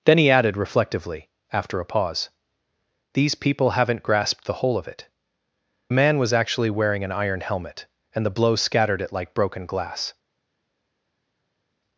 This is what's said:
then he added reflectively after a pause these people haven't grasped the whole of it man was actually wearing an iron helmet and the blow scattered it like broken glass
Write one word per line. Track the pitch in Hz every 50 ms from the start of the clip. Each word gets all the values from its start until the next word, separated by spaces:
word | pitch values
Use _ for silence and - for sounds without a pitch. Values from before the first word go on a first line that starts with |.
| _
then | - 156
he | 165 156 139
added | 131 131 117 110 95
reflectively | 101 101 - - 123 104 - - 92 87 90 82 78 - _ _ _ _ _ -
after | 104 92 - - 92
a | 87
pause | - - 110 95 85 80 - - - _ _ _ _ _ _ _ _ _ _ _ _ _ _ _ _ _
these | 135 143 147 -
people | _ - 139 139 - 135 120
haven't | - 131 123 110 120 101
grasped | - - 107 104 104 - - _ _
the | - - - -
whole | 131 120
of | 98 82
it | - - - - _ _ _ _ _ _ _ _ _ _ _ _ _ _ _ _ _
man | 123 131 139 151 151 143
was | 127 110
actually | 117 117 117 - - - 117 110
wearing | 104 107 107 104 104 101 98
an | 95
iron | 95 101 104 98 95 92
helmet | - - 107 92 87 - - - - _ _ _ _ _
and | _ 113 110
the | 107 95
blow | 113 113 117 113
scattered | 107 - - - 120 110 104 98 92
it | 95 -
like | 98 95 90 - _
broken | 117 101 95 - 95 92
glass | 87 95 92 87 85 - - - - - _ _ _ _ _ _ _ _ _ _ _ _ _ _ _ _ _ _ _ _ _ _ _ _ _ _ _ _ _ _ _ _ _ _ _ _